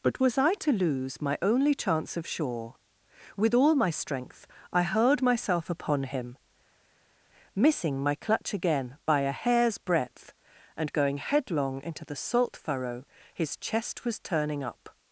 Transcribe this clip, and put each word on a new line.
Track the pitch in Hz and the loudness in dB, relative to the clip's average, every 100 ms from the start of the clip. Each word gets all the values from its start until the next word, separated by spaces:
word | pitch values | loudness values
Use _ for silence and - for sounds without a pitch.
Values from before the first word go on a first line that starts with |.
But | 254 - | 0 2
was | 262 269 | 2 4
I | 285 | 0
to | 403 - | 2 0
lose | 214 180 135 131 - | 2 2 0 -4 -4
my | 143 143 | -4 0
only | 196 247 285 | 2 2 2
chance | 285 - 160 - 170 | 2 2 0 0 -6
of | |
shore? | 165 - 139 120 113 - _ _ _ - - - | -6 -4 -4 -4 -8 -12 _ _ _ -20 -16 -2
With | 214 | 2
all | 240 285 | 4 4
my | 302 190 | 4 2
strength | - - 135 127 - - - - | 0 -2 -4 -6 -16 -20 -20 -2
I | 180 | 0
hurled | 170 202 240 285 | 2 2 4 4
myself | 247 240 - 175 - | 2 2 0 -2 -2
upon | 175 - 143 | -6 0 0
him, | 135 131 123 127 _ _ _ _ _ _ _ _ _ _ _ - | 0 -4 -6 -12 _ _ _ _ _ _ _ _ _ _ _ 2
missing | 277 - 160 135 | 4 4 0 0
my | 143 | 0
clutch | 147 - 220 - | -2 0 0 0
again | 190 175 147 123 139 - | -2 2 0 -2 -6 0
by | 143 | 2
a | 139 | 2
hair's | 139 240 240 240 - | -2 0 2 2 -2
breadth | - 170 123 - - _ _ - - - | 0 0 0 -8 -20 _ _ -20 -18 -4
and | 151 | -2
going | - 143 139 | 0 0 0
headlong | - 294 - 156 135 135 | -2 -2 0 -2 0 -4
into | 165 - | -8 -10
the | - 143 | -10 -6
salt | - 240 247 - | 0 0 0 -4
furrow | - 131 127 120 - - - | -4 -2 -2 -6 -10 -20 -18
his | - 160 - | -4 -4 -4
chest | - 220 - - | -4 -4 -4 -6
was | 240 - | -6 -6
turning | - 160 151 147 | -2 -2 0 -2
up. | 131 - - _ _ | -6 -8 -20 _ _